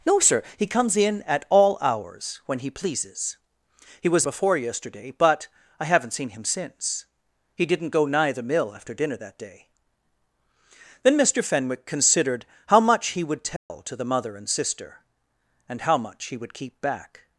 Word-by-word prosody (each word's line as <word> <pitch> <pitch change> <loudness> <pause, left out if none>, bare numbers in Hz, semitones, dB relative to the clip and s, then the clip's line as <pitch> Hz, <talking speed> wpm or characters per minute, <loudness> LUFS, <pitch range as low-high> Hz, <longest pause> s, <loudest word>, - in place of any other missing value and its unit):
"No, 390 +4 +5
sir. - - +6
He 210 - -1
comes 230 0 +1
in 210 0 +2
at 145 - -2
all 200 +1 +7
hours, 105 -2 -4
when 135 -2 -3
he 135 +1 -8
pleases. - - -4 0.6
He 175 - +1
was 175 -1 +4
before 190 +7 +1
yesterday, 120 -2 -7
but 155 +2 +3 0.3
I - - -3
haven't 155 -8 +2
seen 135 -4 -4
him 110 0 -16
since. - - -3 0.5
He 175 - +1
didn't 170 -3 -1
go 155 -2 +2
nigh 145 0 +2
the 125 -1 -9
mill 120 -5 -1
after 105 +4 -14
dinner 150 +4 -3
that - - -16
day." - - -17 1.3
Then 260 +3 +6
Mister 260 -4 +4
Fenwick 130 - -2
considered 140 -4 +4 0.2
how 210 +2 +9
much 230 -1 +3
he 175 -2 -3
would 155 -1 -6
tell 175 - -9
to 130 - -9
the 125 - -6
mother 125 -4 -3
and 105 +1 -17
sister, - - -3 0.7
and 120 -1 -10
how 160 0 +4
much 110 -6 -8
he 135 - -9
would 120 -1 -13
keep 130 -3 -13
back. - - -6
150 Hz, 180 wpm, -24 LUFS, 125-195 Hz, 1.3 s, how